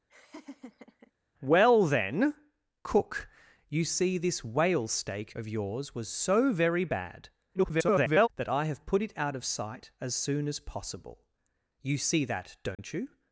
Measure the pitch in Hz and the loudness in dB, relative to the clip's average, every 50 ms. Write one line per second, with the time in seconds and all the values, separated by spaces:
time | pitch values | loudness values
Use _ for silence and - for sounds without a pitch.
0 | _ _ _ - - _ - 302 - - 262 _ - 233 _ _ - - _ _ | _ _ _ -20 -20 _ -20 -18 -18 -18 -18 _ -18 -18 _ _ -20 -20 _ _
1 | - _ _ _ _ _ _ _ 139 131 156 180 208 247 240 220 190 147 139 120 | -20 _ _ _ _ _ _ _ 2 4 6 8 8 8 8 6 6 4 4 2
2 | 98 95 120 180 262 302 - _ _ _ _ _ _ _ _ _ _ - - 202 | 2 0 0 2 2 0 0 _ _ _ _ _ _ _ _ _ _ 2 2 2
3 | - - - - - - _ - - - _ _ _ _ 147 160 165 156 - - | 2 2 -8 -8 -8 -10 _ -20 -20 -20 _ _ _ _ -2 -2 -2 -2 0 0
4 | 180 185 185 175 156 180 - - - 117 110 143 165 185 180 143 113 110 - - | 0 0 0 0 -2 -2 -2 -2 -8 -4 0 0 2 2 2 0 0 -2 -4 -4
5 | - - 98 104 110 - - 120 110 107 107 110 101 98 104 127 143 - - 123 | -4 -6 -6 -8 -8 -8 -8 -8 -8 -4 -4 -4 -2 -2 -4 -6 -8 -8 -8 -8
6 | 113 - - - - - 190 220 262 277 220 160 165 170 170 175 180 151 117 95 | -8 -8 -6 -4 0 2 4 4 4 2 2 2 2 2 2 0 0 -2 -2 -4
7 | 90 90 - - - - _ _ _ _ _ 185 190 - 151 160 - 220 208 170 | -4 -8 -12 -16 -20 -20 _ _ _ _ _ 0 0 2 2 0 2 4 4 4
8 | 127 131 151 180 226 233 _ - 123 - 123 139 151 156 143 - _ - - 196 | 4 4 6 4 4 4 _ -4 -4 -2 0 0 0 -2 -4 -6 _ -2 0 0
9 | 220 214 - - 147 143 135 127 - - - - 110 107 117 - - - _ _ | 0 -2 -4 -4 -4 -4 -4 -6 -6 -6 -6 -6 -6 -8 -10 -14 -18 -20 _ _
10 | 131 127 120 - - - 143 147 147 147 143 - _ - - 104 - - - 92 | -8 -6 -4 -4 -2 -2 -2 -2 -2 -4 -6 -6 _ -10 -10 -10 -10 -10 -12 -12
11 | - 60 - _ _ _ _ _ _ _ _ _ _ _ _ _ - 131 143 131 | -14 -18 -20 _ _ _ _ _ _ _ _ _ _ _ _ _ -4 -4 -2 -2
12 | - - - 160 135 113 110 92 90 - - _ _ - 95 - 95 - - 170 | -2 0 0 0 0 0 -4 -6 -6 -10 -20 _ _ -8 -8 -8 -10 -8 -8 -8
13 | 247 - _ _ _ _ | -8 -8 _ _ _ _